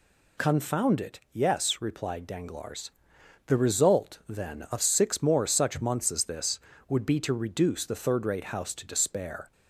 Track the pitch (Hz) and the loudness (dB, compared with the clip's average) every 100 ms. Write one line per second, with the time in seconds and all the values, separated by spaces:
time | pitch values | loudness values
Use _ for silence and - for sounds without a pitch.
0 | _ _ _ - 151 151 - 156 254 147 | _ _ _ -2 2 2 0 0 2 2
1 | 98 - _ 110 156 147 - - 113 - | 0 -12 _ 0 0 2 -2 -2 -6 -6
2 | 95 87 87 92 85 76 - - - _ | -6 -6 -8 -10 -10 -10 -12 -14 -16 _
3 | _ _ - - - 127 123 107 165 180 | _ _ -20 -20 0 2 4 6 6 6
4 | - - - 104 87 76 76 117 - - | 0 -18 -12 -8 -8 -8 -8 -2 0 4
5 | - - 147 156 104 - 135 - 117 123 | 2 2 2 2 2 2 2 0 -2 0
6 | - 85 - 80 - - - - _ 131 | -2 -2 -4 -4 -4 -4 -8 -20 _ 0
7 | 110 147 - 120 113 98 170 101 - 113 | 2 0 0 -2 -2 2 2 2 -6 -2
8 | - 123 110 95 - 104 90 - 87 92 | 0 0 0 -4 -4 -6 -6 -10 -6 -2
9 | - 101 87 73 - _ | -2 -2 -8 -10 -14 _